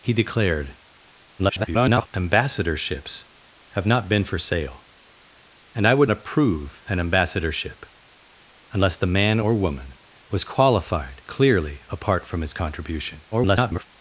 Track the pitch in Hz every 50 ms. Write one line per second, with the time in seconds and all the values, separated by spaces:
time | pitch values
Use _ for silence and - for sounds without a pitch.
0 | - 127 117 117 107 - - 117 107 92 82 76 71 69 - - - - - -
1 | - - - - - - - - 95 98 - 92 - - 82 113 123 107 113 127
2 | - - - 95 90 82 87 107 127 139 - - 92 85 78 73 - - - 67
3 | - - - - - - - - - - - - - - - 101 90 104 117 127
4 | 101 90 107 104 95 - 95 87 - - 90 85 76 71 - - - - - -
5 | - - - - - - - - - - - - - - - 117 101 110 131 139
6 | 147 117 107 - - - - 156 151 117 85 76 73 71 - - - - 101 90
7 | 85 85 92 95 90 85 - 95 80 80 80 - - - - - - - _ -
8 | - - _ _ _ _ - _ - - _ - - - - 98 95 92 87 -
9 | - 92 90 98 101 107 110 113 107 107 117 107 98 92 71 65 65 65 - -
10 | - - - - - - - 92 - - - - 135 135 120 95 82 - - 80
11 | 69 65 - - - - - - 139 135 117 92 76 73 71 - - - - -
12 | - - 95 87 - - - 85 80 76 - - 87 78 76 - 76 - 82 78
13 | - - 80 76 - _ 110 113 127 95 98 110 127 104 - 87 - - - -